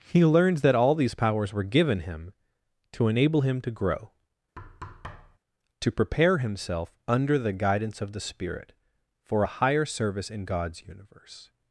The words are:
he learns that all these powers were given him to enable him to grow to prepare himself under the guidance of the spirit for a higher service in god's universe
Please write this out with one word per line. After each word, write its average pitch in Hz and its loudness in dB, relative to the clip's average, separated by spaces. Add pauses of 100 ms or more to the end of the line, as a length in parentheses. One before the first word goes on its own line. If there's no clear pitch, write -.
he 175 6
learns 165 4
that 135 6
all 127 4
these 135 0
powers 107 0
were 101 0
given 113 2
him 82 -10 (600)
to 117 2
enable 139 4
him 131 0
to 120 -6
grow 101 -2 (1700)
to 120 0
prepare 160 2
himself 98 -6 (100)
under 139 2
the 110 -2
guidance 104 -2
of 101 -6
the 101 -10
spirit - -10 (500)
for 104 0
a 98 2
higher 143 0
service 101 -4
in 104 -10
god's 85 -6
universe - -20 (200)